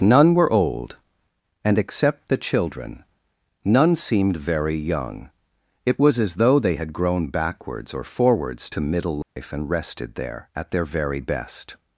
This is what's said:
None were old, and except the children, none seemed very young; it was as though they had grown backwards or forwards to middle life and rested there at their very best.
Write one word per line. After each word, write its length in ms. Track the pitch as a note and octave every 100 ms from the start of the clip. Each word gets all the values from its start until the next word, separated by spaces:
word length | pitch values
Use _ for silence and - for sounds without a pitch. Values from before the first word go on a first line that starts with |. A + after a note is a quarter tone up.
None 300 | F#2+ C3 E3
were 180 | F3 F3
old, 460 | G#2+ D#2+ A#1 A#1+ - _ _ _ _ _ _
and 140 | G#2+ G#2+
except 520 | G2+ - C#3+ - _
the 80 | C3
children, 640 | - B2 E2+ C#2 A1+ A#1+ _ _ _ _ _ _
none 300 | G2 A#2+ E3
seemed 420 | E3 - G#2+ G2
very 400 | E2 D2+ D#2+ D2+
young; 540 | D#2 D2+ D#2 B1 G#1 G#1+ _ _ _ _ _
it 140 | - -
was 200 | D3 A#2+
as 140 | G#2
though 240 | E2 A#2 C#3+
they 180 | G#2
had 160 | D2+ D#2+
grown 360 | D#2+ F2+ F2+ D2+
backwards 680 | D#2+ E2 F2 - A1+ -
or 100 | C2
forwards 680 | A#1+ - B2 G#2+ C2+ A#1+ -
to 120 | -
middle 360 | D2 F2 E2+ D2
life 340 | - - -
and 180 | D2 D2
rested 460 | E2+ - - A#1
there 320 | - B1+ A1+ -
at 160 | - E2
their 140 | F2+
very 340 | D#2 D#2+ C#2+ C#2
best. 560 | C2+ C#2 A1+ - - - _